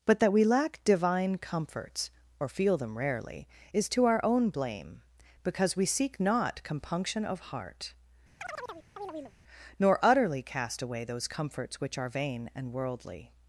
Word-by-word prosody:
But 220 Hz, -, +6 dB
that 215 Hz, -4 st, +6 dB
we 215 Hz, +1 st, +8 dB
lack 260 Hz, +8 st, +2 dB
divine 185 Hz, -1 st, +3 dB
comforts 155 Hz, -, -5 dB, 0.3 s
or -, -, -3 dB
feel 190 Hz, -1 st, +2 dB
them 115 Hz, -6 st, -7 dB
rarely 125 Hz, -3 st, -4 dB, 0.3 s
is 210 Hz, +1 st, +1 dB
to 250 Hz, 0 st, +4 dB
our 230 Hz, -1 st, +5 dB
own 235 Hz, 0 st, +3 dB
blame, 130 Hz, -, -7 dB, 0.4 s
because 185 Hz, -1 st, 0 dB
we 195 Hz, 0 st, +2 dB
seek 275 Hz, 0 st, +1 dB
not 210 Hz, +5 st, +1 dB
compunction 180 Hz, +8 st, -3 dB
of 190 Hz, -3 st, -5 dB
heart, 65 Hz, -, -10 dB, 1.9 s
nor 195 Hz, -1 st, +6 dB
utterly 220 Hz, -, +6 dB
cast 120 Hz, -2 st, -5 dB
away 120 Hz, -2 st, -6 dB
those 120 Hz, -1 st, -4 dB
comforts 145 Hz, -5 st, -7 dB
which 140 Hz, -1 st, -5 dB
are 125 Hz, -1 st, -4 dB
vain 125 Hz, -3 st, -4 dB
and 130 Hz, -3 st, -9 dB
worldly. 130 Hz, -, -7 dB
175 Hz, 145 wpm, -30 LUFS, 130-210 Hz, 1.9 s, we